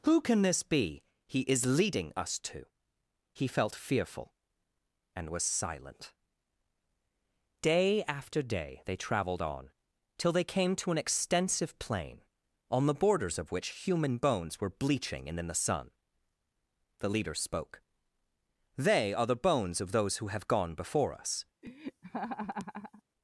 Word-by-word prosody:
who 320 +2 +7
can 235 -7 +4
this 180 -4 +4
be 100 - 0 0.2
he 135 - 0
is 130 -1 +3
leading 130 - +3
us - - -2
to?' - - -9 0.7
He - - -1
felt - - 0
fearful - - -3 0.8
and 90 -4 -8
was 85 +1 -2
silent. - - -2 1.5
Day 185 +6 +5
after 150 0 -3
day 85 - -6
they 95 - -3
traveled 95 -3 -1
on, 70 -4 -6 0.5
till 170 - +3
they 180 0 +3
came 185 +2 +1
to 185 -1 -1
an 160 - +1
extensive 175 +2 +2
plain, - - -6 0.5
on 130 +3 +3
the 150 - +4
borders 195 +8 +2
of - - -7
which - - -5
human 155 - +1
bones 115 - 0
were 100 -2 -2
bleaching 125 - -2
and 85 +2 -7
in 85 0 -5
the 85 - -7
sun. - - +1 1.1
The 100 - -1
leader 100 -7 -1
spoke: - - -4 0.9
'They 100 0 +4
are 120 - +2
the 125 - +2
bones 120 - +2
of 95 -2 -6
those 105 -4 +2
who 110 - -6
have 105 +1 -6
gone 95 -9 +1
before - - 0
us. - - -3
125 Hz, 140 wpm, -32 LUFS, -, 1.5 s, who